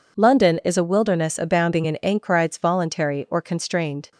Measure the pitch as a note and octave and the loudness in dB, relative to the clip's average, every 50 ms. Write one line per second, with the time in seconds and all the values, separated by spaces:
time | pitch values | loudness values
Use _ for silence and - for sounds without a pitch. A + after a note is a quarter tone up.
0 | _ _ _ - G#3 A#3 C4+ C4 G3+ F3 E3 E3 - F3+ F3 F#3+ E3+ E3+ F#3+ G#3 | _ _ _ 2 4 4 6 6 4 4 2 2 -2 -2 0 0 0 2 2 0
1 | A3+ G#3+ F#3 E3 D#3+ D#3+ - - E3 E3 F3+ E3+ E3+ E3+ E3 E3 D#3+ D#3+ D#3 - | 2 2 0 0 0 -2 -4 -6 -2 0 0 0 2 0 0 0 -2 -2 -4 -2
2 | - F#3+ G3+ G#3 - - G#3 E3+ E3 D#3+ - - - E3+ F3+ F#3 E3+ D#3+ - - | -2 -2 -2 -2 -2 0 0 0 0 0 -4 -2 -2 0 0 0 -2 -4 -4 -4
3 | D#3 D3 C#3+ C#3+ - _ - E3+ - - F3 E3 - - - F3+ E3 D3+ C#3+ C#3+ | -4 -2 -2 -4 -6 _ -4 -6 -4 -4 -6 -6 -4 -4 -4 -4 -2 -4 -6 -10
4 | C#3+ _ _ | -12 _ _